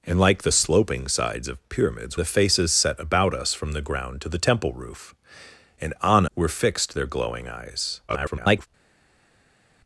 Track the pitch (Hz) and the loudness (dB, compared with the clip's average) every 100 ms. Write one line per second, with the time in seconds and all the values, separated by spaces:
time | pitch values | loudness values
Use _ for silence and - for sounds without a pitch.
0 | - 90 95 98 80 - - 82 - 64 | 0 4 4 4 2 2 4 4 2 -2
1 | 67 - 58 57 62 62 _ - 104 55 | -2 -2 -2 -4 -10 -12 _ -2 -2 -2
2 | 58 - 87 - 98 - 82 - 78 73 | -8 -4 0 2 4 4 2 2 0 -2
3 | 73 90 95 - - - 76 76 71 67 | 0 2 2 0 -4 -4 -4 -6 -4 -6
4 | 64 65 - 87 - 117 76 62 62 - | -6 -8 -8 0 2 2 0 -4 -12 -14
5 | - _ _ - - - _ _ 78 - | -20 _ _ -20 -20 -20 _ _ -8 -2
6 | 90 107 87 - 80 - 117 - - - | 4 4 4 2 0 2 0 0 -4 -4
7 | 65 67 58 58 60 58 58 - - - | -4 -2 -2 -4 -10 -12 -12 -8 -8 -8
8 | - 67 69 71 - 104 - _ _ _ | -6 -4 -4 0 2 2 0 _ _ _
9 | _ _ _ _ _ _ _ _ | _ _ _ _ _ _ _ _